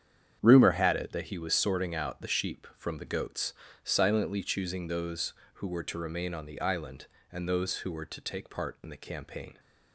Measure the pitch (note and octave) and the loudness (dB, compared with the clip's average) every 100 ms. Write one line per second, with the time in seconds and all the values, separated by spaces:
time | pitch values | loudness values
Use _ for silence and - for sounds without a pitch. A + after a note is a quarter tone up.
0 | _ _ _ _ G#2+ C3 G#2 F2 F#2 - | _ _ _ _ 10 12 10 6 2 2
1 | - E2+ D#2+ F2+ E2 - G#2 F#2 F2+ E2 | -2 -6 -6 -8 0 0 2 0 -2 -2
2 | D2 - - - F#2+ - - - - D#2 | -6 -6 -6 -4 -4 -8 -16 -8 -8 -6
3 | D#2 E2 C2+ - - - - - - - | -4 -4 -4 -4 -4 -6 -20 -14 -4 2
4 | F#2+ G#2+ F2 G2+ - - F#2 F#2 E2+ E2+ | 4 2 0 -4 -2 -4 -2 -4 -4 -4
5 | E2+ E2 - - - - F#2+ E2+ E2 E2+ | -4 -4 -6 -8 -20 -10 -6 -4 -6 -6
6 | E2 E2+ F2+ E2 D2 D#2 F#2 F#2 D2 C2+ | -6 -4 -4 -6 -8 -4 -2 -2 -6 -12
7 | - - _ F2+ F2 F2+ F2+ - F#2+ D#2+ | -18 -20 _ -6 -2 0 0 -4 -6 -6
8 | D#2 - - F#2+ - - D2 - - C#2+ | -8 -10 -8 -10 -8 -6 -6 -8 -14 -14
9 | - D#2+ D2+ D#2 D2+ - _ _ _ | -10 -10 -10 -12 -12 -16 _ _ _